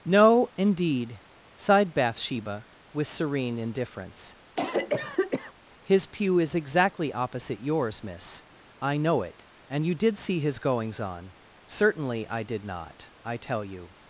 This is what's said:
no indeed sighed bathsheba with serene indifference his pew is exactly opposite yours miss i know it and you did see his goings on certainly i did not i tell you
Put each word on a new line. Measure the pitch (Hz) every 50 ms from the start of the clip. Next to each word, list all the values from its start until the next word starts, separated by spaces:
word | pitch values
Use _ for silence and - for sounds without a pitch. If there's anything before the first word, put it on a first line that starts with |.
| _
no | 160 185 202 214 220 233 240 247 - -
indeed | - 190 208 196 160 180 165 143 123 120 117 113 104 - - - - - - -
sighed | - - - 202 202 208 175 151
bathsheba | 147 127 117 113 - - - 135 117 107 104 101 107 - - - - - -
with | - 147 151
serene | - - - 165 147 143 139 127 120 117 117
indifference | 113 117 110 131 123 - - 107 92 87 - - - - - - - - - - 698 - - 554 - - - 587 605 587 554 - 381 - - - - - - - - - - - -
his | - 190 196 -
pew | - - - 208 190 180 175
is | 165 147 -
exactly | 175 147 135 135 175 180 196 - - 165 131 92
opposite | 117 127 123 - 127 - - 123 101
yours | 117 143 156 160 131 110 104 - -
miss | 101 87 85 - - - - - _ - - - - - -
i | 135 139 143 147
know | 151 160 165 123
it | 92 82 - - - - - - - -
and | 135 147 156
you | 170 180
did | 139 208 226 208 -
see | - - 185 165
his | 143 151 131 -
goings | - 143 127 117 113 110 107 -
on | 110 95 90 85 90 95 - - - - - - -
certainly | - - - 208 214 - 160 147 131 120 113 107 -
i | 113 117 110
did | 107 117 104 101
not | 101 92 85 82 73 - - - - - - -
i | 113 120
tell | 117 - - 127 107 104
you | 98 95 90 87 87 87 - -